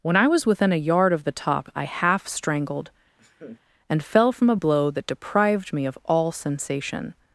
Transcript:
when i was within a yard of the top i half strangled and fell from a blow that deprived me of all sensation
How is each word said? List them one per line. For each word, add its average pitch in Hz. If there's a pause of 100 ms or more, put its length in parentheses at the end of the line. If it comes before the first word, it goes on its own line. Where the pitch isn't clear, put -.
when 170
i 214
was 320
within 196
a 160
yard 175
of 151
the 147
top 147
i 143
half 180
strangled 147 (1000)
and 156
fell 233
from 240
a 233
blow 151
that 147
deprived 208
me 143
of 135
all 165
sensation 143 (200)